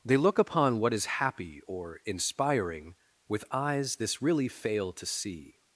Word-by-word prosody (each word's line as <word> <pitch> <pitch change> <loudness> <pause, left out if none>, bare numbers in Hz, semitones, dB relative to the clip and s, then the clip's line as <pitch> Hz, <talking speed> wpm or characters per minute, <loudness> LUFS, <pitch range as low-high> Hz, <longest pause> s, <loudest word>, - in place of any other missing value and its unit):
They 130 +2 +5
look 195 +10 +4
upon 145 - +4
what 115 +1 +3
is 105 -2 +1
happy 90 - -2
or 90 -3 -9
inspiring 90 - -1 0.3
with 105 0 -3
eyes 140 -1 0
this 110 -3 -2
really 140 -2 +3
fail 105 -4 -3
to - - -12
see. 85 -8 -5
110 Hz, 155 wpm, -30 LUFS, 90-140 Hz, 0.3 s, They